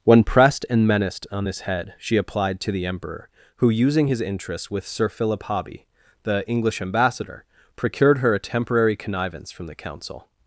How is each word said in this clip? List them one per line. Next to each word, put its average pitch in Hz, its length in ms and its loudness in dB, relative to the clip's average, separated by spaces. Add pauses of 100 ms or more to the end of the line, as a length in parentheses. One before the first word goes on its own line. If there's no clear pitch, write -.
When 117 200 8
pressed 135 440 4
and 113 200 2
menaced 104 440 0
on 98 140 -4
this 95 180 -6
head, 95 360 -4
she - 180 -2
applied 98 460 -2
to 104 100 -4
the 92 140 -4
emperor, 87 420 -8 (300)
who, 123 100 4
using 139 400 2
his 131 140 -2
interests 92 500 -6
with 101 160 -6
Sir 110 220 -2
Philip 107 360 -4
Hobby, - 420 -6 (360)
the 101 260 -2
English 113 320 0
ambassador, 110 640 -2 (320)
procured 139 420 4
her 123 140 2
a 98 80 2
temporary 117 560 0
connivance 92 540 -6
from - 160 -12
the 78 80 -12
council. - 540 -14 (180)